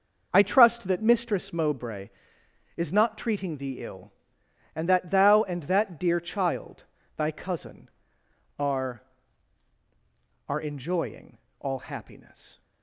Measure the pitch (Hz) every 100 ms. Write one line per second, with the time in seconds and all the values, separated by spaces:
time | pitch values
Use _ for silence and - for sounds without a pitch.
0 | _ _ _ 202 202 - 233 - 180 180
1 | 220 233 - 190 - 170 156 139 117 101
2 | 98 _ _ _ _ _ _ - 160 190
3 | 214 - 240 208 185 143 139 123 117 95
4 | 101 _ _ _ _ _ _ - 170 185
5 | 170 190 202 214 196 175 143 190 220 160
6 | 180 170 170 208 180 127 113 - - _
7 | _ - 156 - 185 170 117 95 - _
8 | _ _ _ _ _ - 143 135 131 117
9 | _ _ _ _ _ _ _ _ _ _
10 | _ _ _ _ - 147 151 147 135 180
11 | 123 101 90 - _ _ 139 135 - 135
12 | - 98 90 - - - _ _